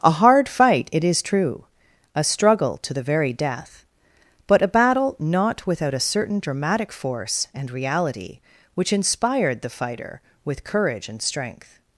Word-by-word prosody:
A - - +8
hard 245 - +6
fight, 250 -4 +4
it 160 +2 0
is 175 -1 +3
true, 190 -3 -2 0.5
a, 150 - 0
struggle 215 +6 +3
to 145 - -7
the 135 -1 -5
very 145 -1 0
death: 130 0 -6 0.6
but 200 -1 +5
a - - +4
battle 255 +5 +3
not 185 +8 -1
without 160 -6 -2
a 135 - -3
certain 205 - 0
dramatic 185 +7 -3
force 115 -3 -3
and 135 +1 -9
reality 135 - -4 0.4
which 185 +3 -1
inspired 205 - +1
the 125 - -7
fighter 120 -1 -9 0.2
with 145 -2 -6
courage 180 - -2
and 110 +1 -13
strength. 110 - -6
160 Hz, 155 wpm, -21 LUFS, 135-210 Hz, 0.6 s, A